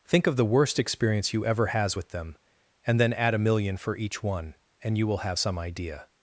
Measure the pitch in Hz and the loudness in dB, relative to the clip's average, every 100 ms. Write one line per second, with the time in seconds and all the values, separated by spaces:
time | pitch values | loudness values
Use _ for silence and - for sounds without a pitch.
0 | - 180 175 127 110 123 147 - 127 - | 2 2 4 2 4 4 4 0 -2 0
1 | 113 107 - 110 107 113 107 110 101 - | 0 2 0 -2 0 0 0 0 0 -2
2 | - 90 82 78 _ _ _ _ - 117 | -8 -10 -10 -14 _ _ _ _ 0 2
3 | 117 117 117 110 107 110 101 95 - 98 | 2 2 0 2 2 2 0 -4 -6 -4
4 | 107 - 107 92 80 - _ _ 113 107 | -6 -4 -4 -4 -8 -14 _ _ -2 0
5 | 107 98 101 90 104 90 87 87 85 73 | 0 0 -2 -2 -2 -2 -6 -6 -8 -10
6 | - _ | -16 _